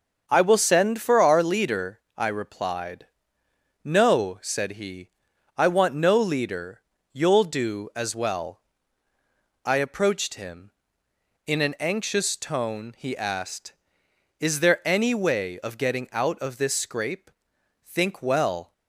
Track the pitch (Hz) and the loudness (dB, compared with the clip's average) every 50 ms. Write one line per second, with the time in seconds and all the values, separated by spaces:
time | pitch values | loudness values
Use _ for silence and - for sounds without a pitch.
0 | _ _ _ _ _ _ 143 170 185 185 220 208 - - 180 170 196 214 226 220 | _ _ _ _ _ _ 4 4 6 6 4 4 4 4 4 4 4 2 0 -4
1 | - - 240 233 190 147 151 170 170 165 185 214 208 143 110 95 92 92 107 _ | 0 2 4 6 6 6 6 4 4 2 0 0 0 -2 -2 -4 -4 -6 -10 _
2 | _ _ _ - 117 110 104 104 101 _ - - 98 92 90 90 87 90 90 90 | _ _ _ -4 -4 -4 -4 -4 -8 _ -8 -6 -4 -4 -4 -6 -8 -10 -12 -16
3 | - _ _ _ _ _ _ _ _ _ _ _ _ _ _ _ _ 143 160 196 | -20 _ _ _ _ _ _ _ _ _ _ _ _ _ _ _ _ 0 2 4
4 | 226 247 185 127 101 92 92 - - - - - 104 98 101 107 104 95 92 92 | 6 6 4 2 2 -2 -6 -10 -10 -8 -4 -4 -4 -6 -6 -10 -10 -10 -10 -12
5 | 92 _ _ _ _ _ _ _ _ _ _ - 151 185 175 190 190 170 127 147 | -16 _ _ _ _ _ _ _ _ _ _ 2 2 4 4 4 2 2 0 2
6 | 160 180 208 233 226 190 156 131 120 98 98 87 87 90 104 _ _ _ _ _ | 2 4 4 4 2 0 0 -2 -2 -4 -6 -8 -10 -12 -18 _ _ _ _ _
7 | _ _ _ 127 156 180 196 214 214 165 147 139 120 113 104 101 104 113 _ 117 | _ _ _ 0 2 4 6 4 4 2 -2 -2 -2 -2 -4 -6 -10 -10 _ -8
8 | 117 110 107 113 117 110 95 87 82 85 90 _ _ _ _ _ _ _ _ _ | -6 -6 -4 -4 -2 -2 -2 -4 -6 -10 -12 _ _ _ _ _ _ _ _ _
9 | _ _ _ _ _ _ _ _ _ _ _ _ _ 123 135 139 143 139 - - | _ _ _ _ _ _ _ _ _ _ _ _ _ 0 0 0 0 -4 -2 0
10 | 202 202 202 180 - - - - 101 90 85 87 98 101 _ _ _ _ _ _ | 0 0 2 0 -6 -8 -8 -10 -12 -12 -14 -16 -20 -20 _ _ _ _ _ _
11 | _ _ _ _ _ _ _ _ _ - 151 156 147 143 143 - 147 165 196 220 | _ _ _ _ _ _ _ _ _ -4 -2 0 0 -2 -2 -4 -4 -2 -2 -4
12 | - - - 202 190 - - - - - 156 131 117 113 110 107 107 117 113 _ | -4 -2 -2 -2 -2 -2 -6 -6 -8 -6 -4 -4 -2 -4 -6 -8 -10 -14 -16 _
13 | - 131 123 - 107 101 98 92 92 - - - _ - _ _ _ _ _ _ | -8 -8 -6 -4 -4 -4 -4 -4 -6 -10 -12 -16 _ -20 _ _ _ _ _ _
14 | _ _ _ _ _ _ _ _ 151 160 156 143 160 175 175 - _ 165 180 202 | _ _ _ _ _ _ _ _ -4 -4 -2 2 4 2 2 2 _ 0 0 2
15 | 226 240 247 214 190 165 127 104 95 92 90 92 - 117 113 - 135 127 123 127 | 2 0 0 0 2 0 0 0 -2 -4 -8 -8 -10 -10 -6 -2 -2 -2 -2 -4
16 | 127 - - 113 123 156 170 - - 139 123 - 139 135 - - - _ - 120 | -8 -6 -4 -2 -2 -2 -2 -4 -8 -10 -4 -2 -2 -2 -2 -4 -6 _ -4 -4
17 | 107 120 185 _ _ _ _ _ _ _ _ _ _ _ _ _ _ - - 170 | -4 -4 -6 _ _ _ _ _ _ _ _ _ _ _ _ _ _ -6 -2 0
18 | 175 196 190 - - 127 131 151 151 107 90 85 87 _ _ _ _ | 0 0 -2 -6 -2 0 2 2 2 0 -2 -4 -8 _ _ _ _